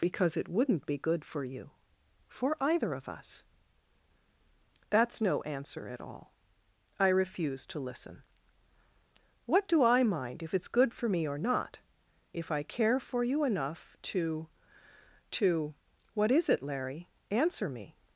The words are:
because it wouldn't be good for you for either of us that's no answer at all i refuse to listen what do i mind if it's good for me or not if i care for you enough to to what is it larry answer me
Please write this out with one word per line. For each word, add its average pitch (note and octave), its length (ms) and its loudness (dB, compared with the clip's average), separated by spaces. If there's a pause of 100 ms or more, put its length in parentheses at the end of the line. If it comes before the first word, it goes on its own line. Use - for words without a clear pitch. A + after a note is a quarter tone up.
because F3 340 2
it - 140 -2
wouldn't F#3+ 380 0
be D3 100 -2
good D#3+ 260 -2
for C#3+ 220 -6
you B2 240 -10 (580)
for C#4+ 320 -2
either C4+ 360 0
of C3+ 120 -10
us - 360 -12 (1500)
that's A#3 320 2
no F3+ 220 2
answer C#3 440 -8
at A#2+ 140 -10
all - 320 -14 (640)
i F#3+ 120 4
refuse F#3 580 0
to - 120 -6
listen B2 440 -8 (1200)
what F#4 220 2
do D#4 160 4
i A#3+ 180 6
mind C#3 400 0
if D#3+ 140 -4
it's F3+ 120 0
good A#3+ 240 4
for - 160 -4
me E3+ 200 2
or C#3+ 100 -2
not F#3 440 -2 (520)
if E3 160 -4
i D3+ 140 0
care A#3 360 0
for B3 240 -2
you C#4 200 2
enough E3 520 -2 (180)
to D#3+ 360 -2 (840)
to E3 440 2 (400)
what G#3+ 160 2
is D#4+ 180 4
it - 140 4
larry C#3 480 -4 (180)
answer A3+ 400 0
me B2 300 -10 (160)